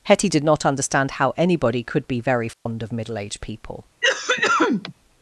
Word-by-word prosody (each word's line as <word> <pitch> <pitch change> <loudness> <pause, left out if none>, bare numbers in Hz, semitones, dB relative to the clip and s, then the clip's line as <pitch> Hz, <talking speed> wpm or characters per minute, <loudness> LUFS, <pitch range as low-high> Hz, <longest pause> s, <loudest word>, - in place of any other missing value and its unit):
Hetty 205 0 +4
did 155 -4 +1
not 155 -1 +2
understand 140 -1 +1
how 135 -3 0
anybody 150 -8 +1
could 145 +2 -4
be 130 -3 -3
very 120 -1 -1
fond 115 0 -9
of 115 +1 -9
middle 110 -1 -6
aged 100 +1 -8
people. 110 0 -14
130 Hz, 160 wpm, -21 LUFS, 115-150 Hz, -, Hetty